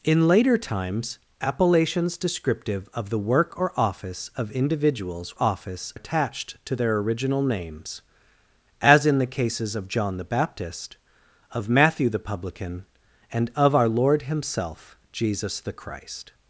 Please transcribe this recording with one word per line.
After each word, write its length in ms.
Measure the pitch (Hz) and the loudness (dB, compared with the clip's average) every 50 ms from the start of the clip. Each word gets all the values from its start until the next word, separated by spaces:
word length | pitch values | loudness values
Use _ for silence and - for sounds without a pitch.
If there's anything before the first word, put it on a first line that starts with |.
| - | 2
In 240 | 160 156 165 165 | 2 4 4 6
later 300 | 160 175 214 240 262 240 | 6 6 6 6 4 2
times 600 | 226 - - 110 95 92 92 95 113 120 - - _ _ _ _ _ | 2 0 -2 -4 -2 -2 -2 -2 -4 -4 -6 -12 _ _ _ _ _
appellations 760 | - 135 135 - 185 175 175 165 165 156 - 175 170 175 - | -4 -4 0 2 4 4 6 4 4 2 0 -2 -2 -2 -4
descriptive 720 | - - 170 - - - 135 113 - - 117 101 98 92 - | -4 -4 -4 -4 -2 -2 -2 -2 0 -2 -4 -4 -4 -6 -8
of 200 | - 120 101 101 | -8 -8 -4 -2
the 80 | 113 107 | -4 -2
work 340 | 101 104 123 151 170 - - - | 0 2 2 2 2 0 -2 -4
or 120 | 185 185 - | -4 -2 0
office 540 | - 120 101 92 - - 92 90 - - - _ | 0 0 0 0 -4 -10 -10 -10 -10 -12 -10 _
of 160 | - 117 107 | -6 -6 -4
individuals 880 | 131 127 131 147 160 147 147 151 135 117 98 90 85 87 87 - - - | -2 -2 0 0 0 2 2 0 0 0 -6 -6 -6 -8 -8 -10 -4 0
office 540 | 127 110 98 - - 98 92 90 - - - | 0 0 0 -2 -8 -10 -10 -10 -12 -14 -14
attached 720 | - - - - 160 143 123 - - - - - - _ | -16 -10 -4 -2 -2 -2 -2 -4 -10 -12 -12 -14 -18 _
to 100 | - 139 | -6 -4
their 220 | 117 120 113 110 | 0 0 0 2
original 460 | 104 101 110 117 117 131 131 139 139 139 | 0 0 0 -2 -2 -2 -2 0 0 0
names, 580 | 135 113 95 85 82 78 78 - - - - _ _ _ _ _ _ _ _ _ _ _ _ _ _ _ _ | 0 0 -2 -4 -8 -12 -12 -14 -14 -14 -14 _ _ _ _ _ _ _ _ _ _ _ _ _ _ _ _
as 240 | - 123 147 151 135 | 6 8 8 8 6
in 140 | 151 139 135 | 4 2 2
the 80 | 127 | 0
cases 480 | 123 - - 123 113 - - 113 104 101 | 0 0 -2 -2 -2 -2 -4 -6 -4 -4
of 120 | 110 95 | -6 -6
John 300 | 95 - 120 104 98 92 | -4 -2 -2 -2 -2 -4
the 80 | 92 87 | -6 -6
Baptist, 720 | - 117 123 151 - - - 92 85 82 - - - - _ _ _ _ _ _ _ _ _ _ _ | -4 0 0 0 -2 -2 -8 -8 -8 -8 -12 -16 -16 -18 _ _ _ _ _ _ _ _ _ _ _
of 180 | - 120 101 107 | -6 -6 0 2
Matthew 400 | 120 135 147 160 - - 139 120 | 4 6 6 4 4 2 0 0
the 100 | 107 104 | 0 -2
Publican, 680 | - - 104 90 87 92 - - 101 87 90 90 92 _ _ _ _ _ _ _ _ _ | -4 -4 -8 -6 -6 -10 -8 -8 -8 -8 -8 -8 -10 _ _ _ _ _ _ _ _ _
and 200 | - 117 117 117 - | -2 -2 -2 0 2
of 200 | 151 143 143 139 | 2 4 4 6
our 140 | 139 120 113 | 4 2 2
Lord 340 | 113 117 127 139 151 147 131 | 2 2 2 2 2 2 0
Himself, 760 | 131 156 151 143 - - - 90 82 78 - - - - _ _ _ | -4 -6 -6 -6 -4 -4 -4 -6 -6 -8 -14 -20 -20 -20 _ _ _
Jesus 500 | - - 117 110 101 90 - 95 - - | -6 -2 -2 -2 -2 -2 -4 -6 -8 -8
the 120 | _ - - | _ -10 -10
Christ. 580 | - - - 71 - - - - - - - _ _ _ | -10 -12 -14 -14 -14 -14 -16 -16 -16 -16 -20 _ _ _